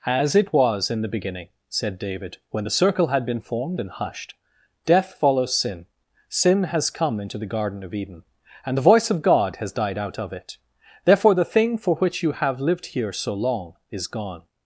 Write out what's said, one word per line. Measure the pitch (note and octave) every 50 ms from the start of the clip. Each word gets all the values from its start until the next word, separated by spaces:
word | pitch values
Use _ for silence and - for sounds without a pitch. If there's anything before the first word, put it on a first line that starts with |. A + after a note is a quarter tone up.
| -
"As | B2+ B2+ B2+ C#3+ D3 C#3+
it | G3+ G3+ -
was | - D3 B2+ A#2+ G#2+ G2+ F#2 -
in | A#2 A2 A2
the |
beginning," | G#2 A2 G#2+ - G2 F2+ F2+ F2 _ _ _ _ _
said | - - - G#2+ G2 F2+
David | G#2 G2 F#2+ F#2 G2 F2+ - _ _ _
when | - G#2+ G#2
the | G#2
circle | - - F3 G3+ F#3+ - F3
had | B2+ C3+ C3+ B2
been | A#2+ A#2+ A2+
formed | - - A#2+ A2+ C3 E3 F#3 D#3
and | G#2 F#2
hushed, | - - G#2+ F2 - - - - - _ _ _ _ _ _ _ _ _ _
"death | - E3 F#3+ F#3 - -
follows | _ - C#3+ C3+ C3 B2+ B2 - -
sin. | - A#2 F#2+ F2 F2 _ _ _ _ _ _ _ _ _
Sin | - - - F3+ F#3 G3+ F#3
has | D3 F3+ D#3+ C#3 -
come | - - E3 D3+ A#2 G#2
into | G2+ G2 - A2
the | G#2+
Garden | G2 A2 A2 G#2+ G2+ G2 G2+
of | G2 F2 G2+
Eden | G#2 G2 G2 F2+ E2 _ _ _ _ _ _ - - _
and | C3 C3+
the | C3+ B2+ E3
voice | A3 A3+ A3 -
of | G#3 D#3+
God | - F#3+ D#3+ B2 G#2 F#2+ F2
has | - A2 G2
died | - - A2 G2+ G2
out | G#2+ G#2 G2 - -
of | G#2 F#2+ F#2
it. | F#2 _ - - _ _ _ _ _ _ _ _ _ _
Therefore | E3+ G3 F#3+ - G#3+ F#3+
the | F3 E3+
thing | - - A3 A3 A#3 A#3+ A3
for | - F#3 D#3+
which | - F#3+ F3 - -
you | - D#3
have | - - D3+ C#3 C3 B2+
lived | C3+ D#3 F3 - -
here | - - B2+ A2+ G2+
so | F#2+ - - A#2
long | G#2 G2 A2 B2+ B2 G#2 F2+ E2 E2+ _ _ _
is | A2+ G2 F2
gone. | - - A2+ G#2 G2 F2+ E2 E2+ _ _ _ _